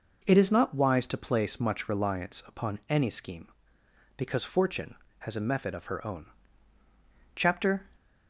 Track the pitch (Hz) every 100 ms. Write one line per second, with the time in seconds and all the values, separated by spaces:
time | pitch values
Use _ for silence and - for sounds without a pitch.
0 | _ _ - 190 190 214 262 135 135 127
1 | - - - 117 104 - 113 104 - 101
2 | 101 95 90 - - - 113 104 - 151
3 | 123 - - 82 - _ _ _ _ _
4 | _ - 123 127 - - - - 80 -
5 | - _ - 107 110 135 98 90 - 87
6 | 110 87 76 - _ _ _ _ _ _
7 | _ _ _ - 175 180 196 196 - _
8 | _ _